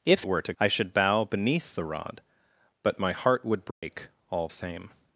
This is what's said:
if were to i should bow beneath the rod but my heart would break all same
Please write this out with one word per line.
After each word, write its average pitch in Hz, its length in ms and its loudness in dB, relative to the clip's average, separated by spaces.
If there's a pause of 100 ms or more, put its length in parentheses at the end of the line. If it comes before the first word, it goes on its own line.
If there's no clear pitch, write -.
if 180 200 4
were 90 160 2
to - 180 -6
i 104 80 4
should 95 240 0
bow 101 320 4
beneath 113 500 -2
the 90 80 -4
rod 78 380 -8 (600)
but - 160 0
my 95 140 0
heart 127 340 0
would 107 200 -2
break - 420 -14 (220)
all 85 200 -4
same 90 420 -10 (240)